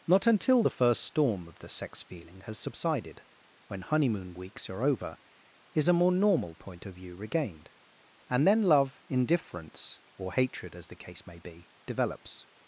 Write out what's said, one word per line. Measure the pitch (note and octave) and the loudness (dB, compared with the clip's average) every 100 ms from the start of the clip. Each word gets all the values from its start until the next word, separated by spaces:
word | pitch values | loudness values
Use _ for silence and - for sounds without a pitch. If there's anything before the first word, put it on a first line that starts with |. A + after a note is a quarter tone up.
| - | 4
Not | F#3 | 4
until | A#3 A3 - B3+ | 6 4 4 4
the | F3 | 4
first | - B2 A#2 | 4 4 4
storm | - - C#3 G2 E2+ | 0 2 2 0 -6
of | - | -12
the | E2 | -6
sex | - F#2 - | -4 -4 -8
feeling | - F2 D#2 F#2 | -10 -12 -14 -12
has | - G#2+ | -10 -6
subsided, | - - E3+ C#3 D#2+ - - _ _ _ _ | -6 -4 -2 -2 -4 -14 -20 _ _ _ _
when | G2 | -8
honeymoon | F2+ D#3 C#3 G#2 F#2 | 0 2 2 0 -4
weeks | F2 F#2 - - | -10 -10 -10 -8
are | F#2+ | 0
over, | C3+ C3 F2 - _ _ _ _ _ | 0 0 -4 -10 _ _ _ _ _
is | D#3+ D3+ | 0 2
a | |
more | F3 F3+ | 4 2
normal | F3+ G#3 D#3+ F2 | 4 4 2 0
point | E2 - F2 | -8 -12 -10
of | G#2 | -10
view | F2+ F#2 F2 | -10 -12 -10
regained. | G#2+ E3 B2 D#2+ D2+ _ _ _ _ _ - | -2 -2 -2 -8 -20 _ _ _ _ _ -2
And | B2+ E3 | 4 4
then | A3 | 4
love, | G3 D3 C#3 - _ | 6 4 4 -4 _
indifference, | B2+ B2 E3+ - E2+ D#2+ - - - _ | 0 2 0 0 -10 -10 -10 -10 -12 _
or | - F#2 | -8 -2
hatred, | C3 C3 - F2 | 0 0 -2 -10
as | F2+ - | -12 -14
the | |
case | F2+ - F2+ - | -14 -12 -12 -14
may | E2+ | -12
be | F2 E2+ F2 _ | -14 -14 -20 _
develops. | - A#2 A#2 - - - - _ | -6 -2 -2 -2 -10 -12 -14 _